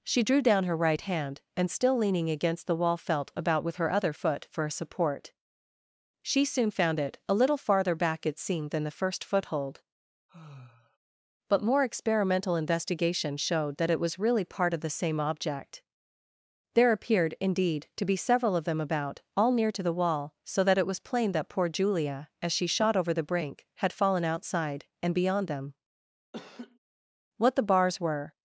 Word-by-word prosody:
She 245 Hz, -, +2 dB
drew 265 Hz, +6 st, +4 dB
down 210 Hz, -7 st, +5 dB
her 175 Hz, -2 st, 0 dB
right 160 Hz, -2 st, +2 dB
hand, 150 Hz, -8 st, -4 dB
and 180 Hz, 0 st, 0 dB
still 255 Hz, +7 st, +2 dB
leaning 190 Hz, -7 st, +1 dB
against 165 Hz, +2 st, -2 dB
the 170 Hz, -, +2 dB
wall 170 Hz, 0 st, +1 dB
felt 155 Hz, -4 st, -3 dB
about 160 Hz, -2 st, +1 dB
with 170 Hz, 0 st, -4 dB
her 165 Hz, -3 st, 0 dB
other 185 Hz, -5 st, +1 dB
foot 150 Hz, -1 st, -3 dB
for 155 Hz, -, -3 dB
a 150 Hz, -, -4 dB
support. 160 Hz, -2 st, -3 dB, 0.9 s
She 280 Hz, 0 st, +3 dB
soon 245 Hz, -6 st, +1 dB
found 165 Hz, -6 st, +1 dB
it, 140 Hz, -2 st, -3 dB
a 195 Hz, -, +3 dB
little 260 Hz, +7 st, +4 dB
farther 195 Hz, -8 st, +2 dB
back 160 Hz, -1 st, -1 dB
it 155 Hz, 0 st, -2 dB
seemed 155 Hz, -6 st, -3 dB
than 155 Hz, -1 st, -2 dB
the 150 Hz, -, -4 dB
first 185 Hz, +1 st, -3 dB
foothold; 150 Hz, -9 st, -2 dB, 1.6 s
but 200 Hz, 0 st, +2 dB
more 270 Hz, +5 st, +4 dB
experimental 195 Hz, -6 st, 0 dB
investigation 165 Hz, -1 st, -1 dB
showed 150 Hz, -2 st, -1 dB
that 165 Hz, 0 st, +1 dB
it 165 Hz, -, +1 dB
was 170 Hz, +1 st, -2 dB
really 225 Hz, 0 st, +2 dB
part 175 Hz, -1 st, -1 dB
of 165 Hz, -, -2 dB
the 160 Hz, -, -3 dB
same 155 Hz, 0 st, -2 dB
object. 150 Hz, -, -4 dB, 0.9 s
There 240 Hz, 0 st, +7 dB
appeared, 200 Hz, -7 st, +1 dB
indeed, 180 Hz, -5 st, 0 dB
to 205 Hz, -, -3 dB
be 195 Hz, 0 st, +1 dB
several 240 Hz, -3 st, +2 dB
of 165 Hz, -, -2 dB
them 160 Hz, -2 st, -1 dB
about, 145 Hz, -2 st, -3 dB, 0.2 s
all 230 Hz, +5 st, +5 dB
near 220 Hz, -2 st, +2 dB
to 195 Hz, -2 st, -6 dB
the 170 Hz, -2 st, +1 dB
wall, 155 Hz, -4 st, -1 dB
so 190 Hz, -, 0 dB
that 190 Hz, 0 st, +5 dB
it 185 Hz, -, +2 dB
was 190 Hz, -1 st, -3 dB
plain 240 Hz, -5 st, -1 dB
that 155 Hz, -5 st, -2 dB
poor 180 Hz, -2 st, -1 dB
Julia, 155 Hz, -6 st, -1 dB
as 170 Hz, -, -1 dB
she 175 Hz, +2 st, +1 dB
shot 220 Hz, +4 st, +3 dB
over 175 Hz, -2 st, +1 dB
the 165 Hz, -1 st, -1 dB
brink, 155 Hz, -3 st, -4 dB
had 190 Hz, -2 st, -1 dB
fallen 190 Hz, -4 st, +2 dB
outside, 160 Hz, -3 st, -3 dB
and 175 Hz, 0 st, -1 dB
beyond 185 Hz, +2 st, +1 dB
them. 140 Hz, -2 st, -7 dB, 1.6 s
What 250 Hz, +3 st, +4 dB
the 270 Hz, -, +3 dB
bars 185 Hz, -2 st, +3 dB
were 155 Hz, -3 st, -3 dB
175 Hz, 185 wpm, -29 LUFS, 155-195 Hz, 1.6 s, There